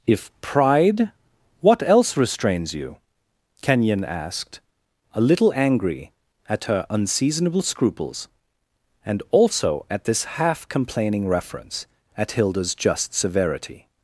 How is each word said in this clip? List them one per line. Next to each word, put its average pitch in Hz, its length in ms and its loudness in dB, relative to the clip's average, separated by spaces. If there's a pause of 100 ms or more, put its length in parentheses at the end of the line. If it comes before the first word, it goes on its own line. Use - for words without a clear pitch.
"If - 240 0 (100)
pride, 170 720 2 (480)
what 220 240 4
else 226 340 4
restrains 92 560 0
you?" 67 240 -10 (640)
Kenyon 110 420 2
asked, 80 560 -10 (540)
a 110 80 0
little 170 320 4
angry 107 580 -2 (380)
at 107 160 -2
her 98 240 0
unseasonable 147 720 0
scruples, - 640 -4 (800)
and 104 160 -4 (100)
also 101 580 2
at - 180 -6
this 113 180 0
half 160 440 -4
complaining 107 600 -2
reference - 580 -4 (300)
at 107 160 -4
Hilda's 95 440 0
just - 380 -2
severity. 90 760 -4 (140)